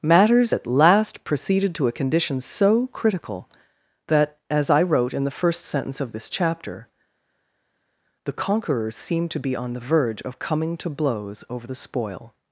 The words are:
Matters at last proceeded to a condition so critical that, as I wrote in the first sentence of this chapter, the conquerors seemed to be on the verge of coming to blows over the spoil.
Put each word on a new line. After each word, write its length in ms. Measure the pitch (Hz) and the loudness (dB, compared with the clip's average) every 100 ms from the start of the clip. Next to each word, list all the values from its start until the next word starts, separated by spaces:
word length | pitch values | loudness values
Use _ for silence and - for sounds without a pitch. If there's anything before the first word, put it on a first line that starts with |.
Matters 520 | 156 170 214 240 240 | 6 6 8 4 4
at 120 | 104 | 0
last 600 | - 127 160 208 214 - | 0 4 6 6 2 -8
proceeded 500 | - 143 - 190 190 | -4 -4 0 0 0
to 140 | 165 127 | 0 -2
a 40 | |
condition 460 | - 135 160 - 135 | 0 0 0 0 -4
so 480 | - - 196 226 254 | -6 2 4 4 0
critical 600 | - 226 190 - 95 - - _ _ _ _ - | 0 0 0 -6 -10 -10 -20 _ _ _ _ 0
that, 300 | 151 147 _ _ | 2 2 _ _
as 220 | 151 143 | -2 4
I 100 | 151 | 2
wrote 320 | 180 143 123 | 4 2 0
in 120 | 139 | -2
the 120 | 139 - | -4 0
first 280 | 175 165 | -2 -2
sentence 340 | - 143 - 135 | -4 -4 -4 -6
of 140 | 123 | -6
this 160 | 110 - | -6 -8
chapter, 580 | - 170 170 - 92 117 _ _ _ _ _ _ _ _ _ _ _ _ _ | -2 -2 -2 -8 -12 -14 _ _ _ _ _ _ _ _ _ _ _ _ _
the 80 | - | -8
conquerors 640 | - - 220 208 127 110 - | -6 -2 0 0 -2 -2 -6
seemed 340 | - 165 170 | -4 -2 -2
to 100 | 151 | -4
be 160 | 131 123 | -4 -4
on 180 | 123 | -4
the 60 | 120 | -8
verge 420 | 120 160 123 107 | 0 2 2 -2
of 160 | 127 - | -10 -10
coming 360 | - 156 160 170 | -4 -2 -2 -4
to 120 | 170 | -6
blows 540 | 139 147 110 101 104 - | -2 -2 -2 -6 -10 -10
over 200 | 123 117 | -10 -8
the 80 | 127 | -10
spoil. 580 | - 127 107 95 135 _ _ | -6 -4 -4 -8 -14 _ _